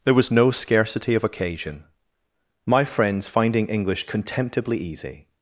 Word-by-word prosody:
There 130 - +4
was 130 -1 +3
no 120 +2 +5
scarcity 115 -1 +2
of 110 - -1
occasion. 85 -7 -6 0.8
My 125 +4 +4
friends 100 -7 -1
finding 115 -1 +1
English 100 -3 -2
contemptibly 120 +1 -3
easy. 80 -3 -10
110 Hz, 135 wpm, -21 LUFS, 100-120 Hz, 0.8 s, no